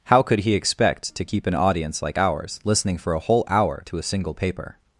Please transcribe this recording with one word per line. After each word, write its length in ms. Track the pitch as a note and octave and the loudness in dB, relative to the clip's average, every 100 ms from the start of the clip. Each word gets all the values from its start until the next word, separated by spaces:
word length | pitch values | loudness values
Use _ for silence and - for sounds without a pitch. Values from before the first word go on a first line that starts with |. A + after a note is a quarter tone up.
How 180 | - B2+ | 6 4
could 160 | - G#2+ | 6 0
he 160 | G#2 | 2
expect 580 | G2 - - A2 - - | 0 0 0 0 0 -10
to 120 | - | -8
keep 220 | - G#2 F2+ | -4 -2 -2
an 80 | |
audience 480 | F2 F#2+ F2 D#2 - | 2 2 0 -4 -6
like 160 | D2+ F2 | -4 0
ours 440 | F#2+ D2+ - - | 0 0 -8 -6
listening 340 | G2+ G#2+ G2+ F2 | 0 0 0 -4
for 160 | - | -2
a 60 | D#2+ | -2
whole 240 | - A#2 - | 2 2 4
hour 360 | G2+ F#2+ C#2+ - | 2 2 -2 -8
to 120 | E2+ | -8
a 40 | |
single 320 | - G2 E2 | -4 -4 -4
paper? 440 | D2 F#2 - - - _ | -4 -4 -4 -12 -16 _